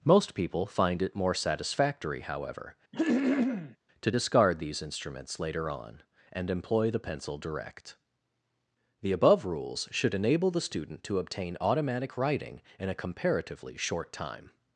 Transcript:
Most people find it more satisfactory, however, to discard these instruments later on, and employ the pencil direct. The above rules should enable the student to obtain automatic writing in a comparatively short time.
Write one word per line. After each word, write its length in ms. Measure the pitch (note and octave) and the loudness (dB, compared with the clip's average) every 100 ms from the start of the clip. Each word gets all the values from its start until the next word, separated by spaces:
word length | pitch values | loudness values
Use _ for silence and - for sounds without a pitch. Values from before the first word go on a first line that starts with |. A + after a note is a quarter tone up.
Most 300 | - G3 - | 8 6 6
people 320 | - E2+ E2+ | -2 -2 0
find 340 | F#2+ - F#2 F2 | -2 2 2 2
it 160 | F#2+ | -2
more 200 | G2+ F#2 | 2 0
satisfactory, 840 | F2+ E2+ D#2 F2 - C#3+ - D#2 C2+ | 2 0 -2 -2 2 2 0 -6 -6
however, 540 | - C#2+ C#2+ - - - _ - D#4+ B3 C4+ C#4+ B3 G#3+ D3 - _ _ | -6 -6 -6 -8 -14 -18 _ -2 0 2 2 2 0 -2 -8 -16 _ _
to 120 | A#2 | 0
discard 500 | A#2+ - C3 G2 D#2+ | 0 4 6 6 4
these 240 | D2+ D2 | -4 -6
instruments 560 | D2+ - D2+ C2 C2 - | -8 -8 -8 -10 -10 -6
later 280 | D#2+ D#2+ D#2+ | -4 -2 -4
on, 360 | C#2 A1+ C2 - _ _ | -6 -10 -18 -20 _ _
and 160 | - F#2 | -6 -4
employ 440 | F2+ - A2 A2+ | -4 0 2 2
the 80 | A2+ | 0
pencil 400 | - D2+ - D2 | -4 -8 -8 -8
direct. 560 | D#2+ D2+ A1+ - - - _ _ _ _ _ _ _ _ _ _ | -6 -6 -8 -14 -20 -20 _ _ _ _ _ _ _ _ _ _
The 100 | G2 | -2
above 320 | F2+ C#3 G3+ | 6 8 6
rules 440 | G#2 D#2 B1+ C2 - | 4 -4 -4 -6 -6
should 240 | - A#2+ | 0 0
enable 380 | G2 G#2+ E3 F#3 | 2 2 4 2
the 100 | E3+ | 0
student 400 | - F2+ D2+ D2+ | -4 -6 -6 -12
to 140 | - G2 | -4 -4
obtain 400 | E2+ - F2+ F2 | -2 -6 -6 -2
automatic 560 | F#2+ C#3 D3 B2 C3 - | 2 2 0 -2 -6 -2
writing 460 | C3+ C#3 - A2+ - - | 0 0 -4 -14 -18 -6
in 100 | F#2+ | -4
a 80 | F2+ | -4
comparatively 800 | F#2 E2+ F3+ G2+ - - B1+ B1+ | -6 -2 0 0 -2 -10 -12 -8
short 360 | - F2 - | -4 -4 -6
time. 400 | - D#2 A1+ - _ _ | -8 -8 -8 -16 _ _